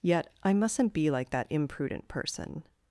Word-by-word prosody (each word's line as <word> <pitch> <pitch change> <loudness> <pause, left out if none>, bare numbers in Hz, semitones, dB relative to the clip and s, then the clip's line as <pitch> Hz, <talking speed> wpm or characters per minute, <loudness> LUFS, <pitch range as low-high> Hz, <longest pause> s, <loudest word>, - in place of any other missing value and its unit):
Yet 175 -2 +2
I 195 0 +5
mustn't 225 +2 +3
be 155 -1 +3
like 130 -2 -1
that 125 -2 -1
imprudent 145 -2 -3
person. - - -6
160 Hz, 165 wpm, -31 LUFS, 140-200 Hz, -, I